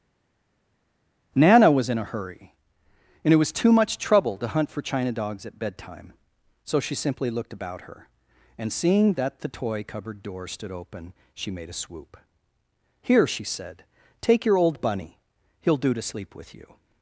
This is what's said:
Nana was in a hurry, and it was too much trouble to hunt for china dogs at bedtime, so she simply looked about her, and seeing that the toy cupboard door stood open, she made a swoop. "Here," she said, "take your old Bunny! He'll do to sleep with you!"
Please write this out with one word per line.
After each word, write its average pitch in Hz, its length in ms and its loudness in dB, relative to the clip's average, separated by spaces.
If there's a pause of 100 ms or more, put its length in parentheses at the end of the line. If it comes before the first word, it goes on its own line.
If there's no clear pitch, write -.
(1300)
Nana 190 360 8
was 131 180 2
in 117 80 -2
a 107 80 -4
hurry, 92 480 -10 (720)
and 156 80 6
it 160 40 8
was 156 140 2
too 226 220 4
much 226 240 4
trouble 147 400 2
to 110 120 -6
hunt 151 220 0
for 143 120 -8
china 127 280 -2
dogs 107 360 -6
at 101 120 -16
bedtime, 85 540 -10 (500)
so - 160 0
she 135 160 -4
simply 131 360 -4
looked 113 240 -6
about 90 280 -10
her, - 260 -20 (500)
and 110 120 -6
seeing 196 440 2
that 135 260 -6
the 143 80 -6
toy 110 340 -6
cupboard 104 380 -12
door 92 260 -10
stood 95 240 -12
open, 87 440 -12 (180)
she - 160 -10
made 85 220 -10
a - 80 -10
swoop. - 400 -14 (840)
"Here," 240 260 4
she - 180 -8
said, 85 380 -10 (380)
"take 233 240 2
your 202 140 4
old 170 240 2
Bunny! 98 360 -6 (440)
He'll 160 160 2
do 127 160 0
to 110 80 -6
sleep - 320 -10
with - 180 -18
you!" - 220 -20 (260)